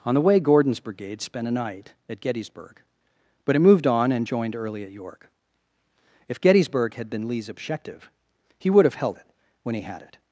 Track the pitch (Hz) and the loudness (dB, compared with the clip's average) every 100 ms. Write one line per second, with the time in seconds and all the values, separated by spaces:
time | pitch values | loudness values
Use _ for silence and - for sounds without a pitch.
0 | 123 135 170 196 143 147 139 113 113 95 | 0 2 4 2 4 4 4 -2 -8 -14
1 | 98 107 - 117 117 120 113 95 104 _ | -14 -12 -12 -8 -6 -6 -8 -12 -20 _
2 | - 110 131 117 104 - 87 _ _ _ | -16 -8 -6 -6 -8 -16 -20 _ _ _
3 | _ _ _ _ - 139 180 196 143 117 | _ _ _ _ -2 4 6 6 4 2
4 | 123 123 117 120 113 113 110 107 98 101 | 0 -2 -4 -4 -6 -6 -10 -10 -14 -14
5 | 92 - _ _ _ _ _ _ _ _ | -16 -18 _ _ _ _ _ _ _ _
6 | _ _ _ 123 185 196 170 135 117 120 | _ _ _ 0 4 4 4 -2 -4 -6
7 | 113 110 113 120 107 107 - 156 - - | -10 -8 -6 -8 -8 -14 -10 -10 -10 -20
8 | - _ _ _ _ _ 185 202 156 - | -20 _ _ _ _ _ 4 6 4 0
9 | 123 92 _ _ _ _ 120 113 98 90 | -6 -6 _ _ _ _ -8 -8 -8 -16
10 | - _ _ | -18 _ _